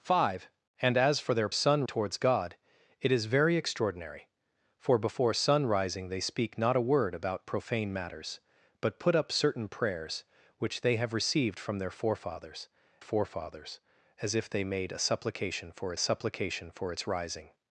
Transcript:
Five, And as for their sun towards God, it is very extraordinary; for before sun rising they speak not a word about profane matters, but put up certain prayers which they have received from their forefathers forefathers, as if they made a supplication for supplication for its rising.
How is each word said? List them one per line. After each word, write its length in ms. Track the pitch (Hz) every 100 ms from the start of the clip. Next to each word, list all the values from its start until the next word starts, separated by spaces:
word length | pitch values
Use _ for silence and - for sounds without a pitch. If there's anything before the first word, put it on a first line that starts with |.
Five, 480 | - 180 123 92 - _ _ _
And 160 | 127 123
as 220 | 135 143
for 160 | -
their 140 | 113 107
sun 340 | - 143 147
towards 360 | 127 120 101 -
God, 380 | 127 120 87 - _ _ _ _
it 100 | 127
is 140 | 127
very 320 | 110 135 160 170
extraordinary; 720 | 156 - 107 87 80 73 - _ _ _ _ _
for 220 | - 120
before 340 | 107 - 120
sun 340 | 104 - 147 131
rising 440 | 101 95 95 92
they 100 | 95
speak 380 | - - 113 -
not 180 | 113 127
a 100 | 120
word 280 | 143 101
about 320 | 85 95 92 -
profane 480 | 107 - 117 104
matters, 460 | 95 87 80 - - _ _ _ _
but 180 | 113 -
put 160 | 175 165
up 160 | -
certain 380 | - 147 127 107
prayers 560 | - 113 87 78 - - _ _ _
which 240 | 113 -
they 160 | 123 113
have 160 | 120
received 440 | 110 - 160 120 -
from 200 | - 101
their 120 | 92
forefathers 760 | - 113 104 92 85 82 - - _ _ _
forefathers, 800 | - 110 98 87 80 78 - - _ _ _ _
as 140 | 107
if 160 | 110 -
they 140 | 107
made 280 | 95 95 92
a 60 | -
supplication 760 | - 117 113 - 98 - 87
for 220 | - 95 85
supplication 760 | - 113 113 - 95 - 85
for 220 | - 92
its 160 | 85 -
rising. 420 | 90 85 80 80 _ _